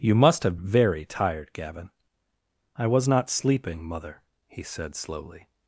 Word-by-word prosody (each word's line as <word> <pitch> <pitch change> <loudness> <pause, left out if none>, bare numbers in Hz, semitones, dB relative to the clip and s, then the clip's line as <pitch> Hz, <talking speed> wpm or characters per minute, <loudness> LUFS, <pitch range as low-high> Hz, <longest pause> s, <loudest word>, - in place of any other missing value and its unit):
You 110 -2 +4
must 160 +8 +7
have 90 -2 -1
very 95 -4 +2
tired, 80 -7 -4
Gavin?" 80 +4 -12 0.8
"I 115 - -3
was 130 +3 +3
not 130 -2 +3
sleeping, 125 -12 -1
mother," 80 0 -11 0.3
he - - -14
said, - - -10
slowly. - - -11
100 Hz, 150 wpm, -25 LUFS, 80-125 Hz, 0.8 s, must